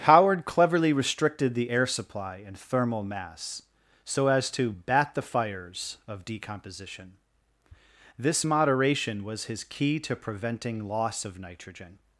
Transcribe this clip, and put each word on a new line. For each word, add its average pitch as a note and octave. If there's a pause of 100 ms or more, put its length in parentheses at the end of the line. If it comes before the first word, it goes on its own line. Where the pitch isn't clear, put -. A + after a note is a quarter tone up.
Howard F3+
cleverly E3
restricted C3+
the A#2+
air B2
supply G2
and G2
thermal A#2
mass F#2+ (420)
so C3+
as C3+
to A#2+
"bat B2+
the C3
fires" F#2+ (100)
of G2
decomposition. F#2+ (1000)
This D3+
moderation C#3
was A2
his A2+
key D3
to C3+
preventing A2+
loss A2
of F#2
nitrogen. F2+ (220)